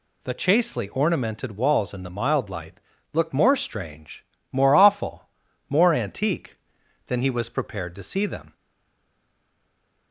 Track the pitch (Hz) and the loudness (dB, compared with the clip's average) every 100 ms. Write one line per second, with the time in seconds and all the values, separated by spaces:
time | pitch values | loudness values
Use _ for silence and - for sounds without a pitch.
0 | _ _ - 120 - 220 233 131 101 131 | _ _ -8 -2 2 2 0 -4 -4 0
1 | 156 160 113 107 123 101 131 135 101 92 | 0 2 -2 -4 -8 -2 2 2 0 -6
2 | 90 92 123 151 98 87 80 _ _ _ | -8 -4 0 0 -2 -8 -10 _ _ _
3 | _ 156 160 131 208 277 - 107 82 76 | _ -2 0 2 4 2 -2 -6 -8 -10
4 | 78 - _ _ _ 131 139 151 202 202 | -16 -20 _ _ _ 2 4 8 6 4
5 | 85 - _ _ _ _ _ 143 175 143 | -8 -8 _ _ _ _ _ 2 4 2
6 | 104 - 220 151 - _ _ _ _ _ | -2 -2 -2 -2 -8 _ _ _ _ _
7 | _ 120 135 120 113 - - 104 87 90 | _ -2 0 -2 -2 -4 -4 -6 -6 -8
8 | - 196 202 101 - _ _ _ _ _ | -4 -2 -2 -6 -12 _ _ _ _ _
9 | _ _ _ _ _ _ _ _ _ _ | _ _ _ _ _ _ _ _ _ _
10 | _ | _